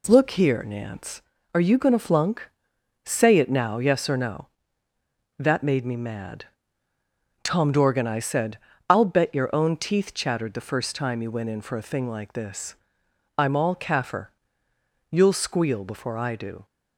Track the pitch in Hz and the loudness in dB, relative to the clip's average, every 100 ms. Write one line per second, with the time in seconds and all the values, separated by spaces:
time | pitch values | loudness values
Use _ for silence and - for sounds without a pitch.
0 | - 247 262 - 170 113 104 101 101 101 | 8 6 6 2 2 2 -4 -10 -10 -12
1 | - - _ _ _ 175 175 254 277 233 | -14 -16 _ _ _ 0 2 4 4 2
2 | - 160 165 226 - _ _ _ _ _ | 2 2 2 -4 -12 _ _ _ _ _
3 | - - 233 190 127 135 117 110 135 135 | -10 4 6 6 6 2 0 0 0 0
4 | - 131 120 92 - _ _ _ _ _ | 0 -2 -2 -6 -16 _ _ _ _ _
5 | _ _ _ - 143 156 143 135 123 120 | _ _ _ -2 0 2 2 0 -2 -6
6 | 120 107 95 - - _ _ _ _ _ | -6 -8 -12 -14 -18 _ _ _ _ _
7 | _ _ _ _ - 175 147 143 139 131 | _ _ _ _ -4 0 2 4 4 2
8 | 117 110 - 139 110 113 _ _ - 190 | -2 -4 -4 -4 -4 -8 _ _ 2 4
9 | 208 175 170 143 131 151 160 160 - 208 | 4 2 0 -2 -2 0 0 -2 -2 -2
10 | - - - 117 113 120 - 131 120 - | -4 -6 -4 -4 -6 -8 -4 -4 -4 -4
11 | 135 117 113 113 113 107 - 117 - 143 | -4 -4 -4 -4 -6 -8 -8 -8 -6 -6
12 | 123 110 104 - 104 95 - - _ _ | -4 -8 -8 -8 -8 -10 -14 -16 _ _
13 | _ _ _ - 139 143 170 180 - 147 | _ _ _ -2 0 2 0 -4 -2 -2
14 | 123 101 101 _ _ _ _ _ _ _ | -2 -10 -12 _ _ _ _ _ _ _
15 | _ 160 196 - - 185 160 110 95 104 | _ 4 4 4 -4 -2 0 -2 -6 -10
16 | 123 113 120 113 101 90 98 _ _ | -8 -6 -6 -6 -10 -12 -20 _ _